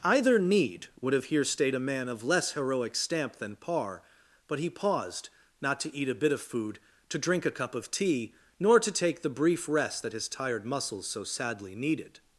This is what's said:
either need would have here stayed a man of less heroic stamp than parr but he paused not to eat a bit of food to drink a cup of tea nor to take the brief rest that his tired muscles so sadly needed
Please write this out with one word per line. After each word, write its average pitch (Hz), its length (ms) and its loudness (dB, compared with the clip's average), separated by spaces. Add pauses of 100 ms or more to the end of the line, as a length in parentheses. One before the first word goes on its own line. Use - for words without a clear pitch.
either 240 360 6
need 175 480 2 (120)
would 131 140 2
have 131 120 2
here 151 180 2
stayed 135 320 2
a 131 40 -2
man 131 300 -2
of 113 140 -6
less 165 300 2
heroic 131 420 -2
stamp 151 400 -2
than 104 200 -8
parr 113 460 -4 (460)
but 147 120 -4
he 165 100 -2
paused 147 600 -2 (320)
not 139 180 0
to 143 160 -6
eat 139 140 -2
a 123 60 -2
bit 147 160 2
of 131 100 0
food 107 380 -4 (300)
to 156 100 -4
drink 170 260 0
a 151 60 2
cup 127 240 -6
of 117 160 -6
tea 143 420 0 (260)
nor 220 200 8
to 220 120 0
take 175 300 0
the 156 80 0
brief 151 400 2
rest 147 340 0
that 110 120 -6
his 110 160 -6
tired 117 360 -4
muscles 120 420 -4
so 104 160 -6
sadly 101 520 -6
needed 135 440 -4 (180)